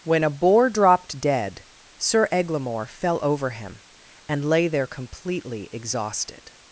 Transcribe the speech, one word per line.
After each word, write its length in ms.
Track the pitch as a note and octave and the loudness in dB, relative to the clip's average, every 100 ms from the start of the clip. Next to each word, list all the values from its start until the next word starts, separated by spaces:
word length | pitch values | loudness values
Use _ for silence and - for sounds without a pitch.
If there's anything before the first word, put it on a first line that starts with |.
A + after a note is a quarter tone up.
When 200 | D#3+ D#3+ | 2 2
a 60 | D#3 | 2
boar 400 | C#3+ F3+ G#3+ B3 | 2 4 6 4
dropped 500 | G#3+ G3 F3+ - C3+ | 4 6 6 2 -4
dead, 460 | D3 C3+ G2 - - - - - | 0 0 -2 -8 -20 -20 -20 -6
Sir 300 | - A3+ A3 | 0 2 2
Eglamour 560 | F3+ F3 D3+ C3 A2+ G#2+ | 0 0 -2 -2 -6 -6
fell 320 | - F3 E3+ | -4 -2 0
over 300 | C#3+ D3 C3+ | 0 0 -4
him, 300 | A2 G2+ - - - - - - | -8 -14 -16 -20 -20 -20 -20 -6
and 160 | C#3+ | -4
lay 240 | D3 D#3+ E3+ | 2 2 2
there 180 | D3+ | -2
completely 880 | C3 - B2+ - F#3 F3+ - A2+ F#2+ | -4 -8 -12 -10 -6 -6 -6 -10 -10
exhausted. 800 | A#2 A2+ B2 G#2+ G2+ - - - - - | -10 -6 -6 -4 -6 -10 -12 -20 -20 -20